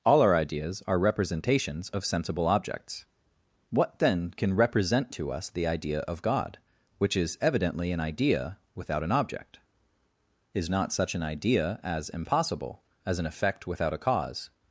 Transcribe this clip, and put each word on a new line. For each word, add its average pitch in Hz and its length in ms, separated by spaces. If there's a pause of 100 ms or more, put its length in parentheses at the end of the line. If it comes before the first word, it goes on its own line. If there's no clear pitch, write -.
All 143 180
our 101 140
ideas 76 520
are 92 100
representations 90 920
of 95 160
sensible 85 420
objects. - 580 (640)
What - 300
then 90 360
can 98 200
represent 113 580
to 71 180
us 71 200
the 87 160
idea 78 340
of 85 220
God, - 380 (400)
which 101 180
is 85 240
evidently 90 500
an 87 80
idea 80 580 (180)
without 78 280
an 80 80
object? - 480 (920)
Is 87 160
not 92 240
such - 220
an 87 80
idea 82 600
as 80 280
impossible, 85 720 (240)
as 90 120
an 85 80
effect - 400
without 82 280
a 76 40
cause? 76 520 (200)